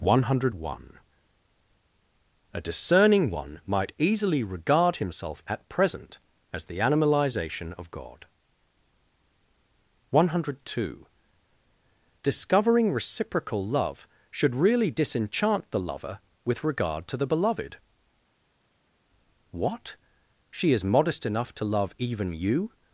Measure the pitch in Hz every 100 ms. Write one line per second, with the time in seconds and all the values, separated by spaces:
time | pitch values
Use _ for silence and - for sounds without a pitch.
0 | 85 123 120 131 131 95 78 60 58 -
1 | _ _ _ _ _ _ _ _ _ _
2 | _ _ _ _ _ - 87 - - 175
3 | 214 202 139 80 71 78 - 98 95 -
4 | 165 214 202 151 104 92 82 151 175 170
5 | 95 - 80 76 - 107 _ - 185 -
6 | - - _ _ _ 87 - 85 117 151
7 | 151 147 143 107 80 - 85 80 85 71
8 | 64 62 - _ _ _ _ _ _ _
9 | _ _ _ _ _ _ _ _ _ _
10 | _ 139 175 170 151 131 - - 92 -
11 | - _ _ _ _ _ _ _ _ _
12 | _ _ - - - 190 214 233 226 120
13 | - - 180 175 - 107 98 135 85 71
14 | - _ _ - 147 123 185 240 208 120
15 | 151 120 107 - 208 214 - 104 90 69
16 | - 101 _ _ - 120 156 139 87 78
17 | 85 127 135 160 202 185 78 - _ _
18 | _ _ _ _ _ _ _ _ _ _
19 | _ _ _ _ _ 85 113 233 - -
20 | _ _ _ _ _ - 175 117 95 123
21 | 160 - 113 107 120 - 107 104 98 -
22 | 120 110 95 82 95 139 214 _ _